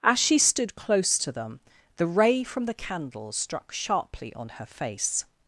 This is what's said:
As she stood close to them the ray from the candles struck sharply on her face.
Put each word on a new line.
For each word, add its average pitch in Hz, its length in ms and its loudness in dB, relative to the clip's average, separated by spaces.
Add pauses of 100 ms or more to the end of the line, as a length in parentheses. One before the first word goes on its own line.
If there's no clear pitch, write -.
As 247 160 6
she - 180 4
stood - 380 2
close - 440 2
to - 120 -4
them 117 280 -8 (380)
the 170 100 2
ray 220 360 4
from 240 220 -6
the 233 80 -4
candles 120 640 -8
struck - 380 -6
sharply - 640 -4
on 113 160 -10
her - 140 -12
face. - 600 -4 (220)